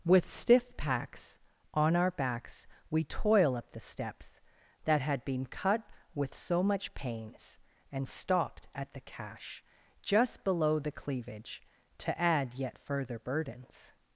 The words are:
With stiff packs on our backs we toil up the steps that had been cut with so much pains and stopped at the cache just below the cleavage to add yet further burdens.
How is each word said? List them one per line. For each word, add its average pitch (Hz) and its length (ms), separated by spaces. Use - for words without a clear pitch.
With 175 240
stiff - 500
packs - 600
on 156 220
our 180 140
backs 127 560
we 160 140
toil 185 520
up - 160
the - 80
steps - 600
that 151 160
had 135 220
been 131 220
cut 208 380
with 143 200
so 175 280
much 202 320
pains 113 640
and 135 160
stopped - 680
at - 200
the 131 60
cache - 640
just 226 420
below 156 360
the 147 120
cleavage 117 680
to - 200
add 147 360
yet 131 240
further 127 400
burdens. 127 760